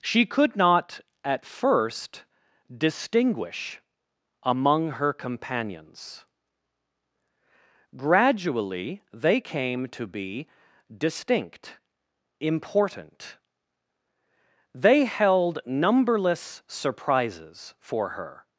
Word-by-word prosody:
She 235 +2 +4
could 290 +2 +2
not 175 -3 +4 0.2
at - - -2
first 115 +1 -1 0.5
distinguish 220 - -1 0.6
among 140 +5 +2
her 145 0 -1
companions. 115 - -8 1.7
Gradually 170 - +1
they 235 - +3
came 130 - -4
to 120 -3 -9
be 105 - -9 0.5
distinct, 165 - -3 0.6
important. 160 +6 -3 1.4
They 280 0 +6
held 185 -6 +2
numberless 190 - +1
surprises 105 -11 -3
for - - -4
her. - - -12
155 Hz, 70 wpm, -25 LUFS, 125-205 Hz, 1.7 s, They